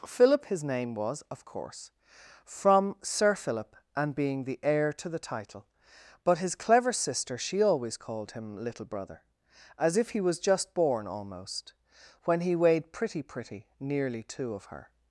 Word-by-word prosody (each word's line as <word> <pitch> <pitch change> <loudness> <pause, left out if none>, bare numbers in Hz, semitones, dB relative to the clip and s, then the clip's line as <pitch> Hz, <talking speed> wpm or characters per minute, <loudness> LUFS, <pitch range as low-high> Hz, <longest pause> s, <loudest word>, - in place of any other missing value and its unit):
Philip 265 +4 +6
his 190 -6 -3
name 125 -4 -3
was, 105 +8 -4
of - - -12
course, - - -11 0.5
from 195 -1 +4
Sir 210 -1 +3
Philip, 110 - -6 0.2
and 145 0 -1
being 135 -2 -2
the 130 -1 -6
heir 150 +1 +3
to 180 - -9
the 165 -1 -5
title; 105 -8 -10 0.6
but 175 -1 +4
his 180 -2 -2
clever 245 +5 +5
sister 130 - -1
she 185 - -1
always 135 - +3
called 110 -2 -9
him 110 -3 -11
'little 115 0 -8
brother,' 100 -4 -11 0.5
as 165 +5 +2
if 230 0 +3
he 230 -3 -2
was 175 -3 +1
just 190 +1 +2
born 135 - +2
almost, 100 -2 -9 0.5
when 170 0 +2
he 180 0 +1
weighed 165 -1 +4
pretty 195 -8 -4
pretty 115 -6 -12
nearly 135 -4 -3
two 115 0 -7
of 100 - -14
her. - - -16
150 Hz, 165 wpm, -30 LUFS, 115-185 Hz, 0.6 s, Philip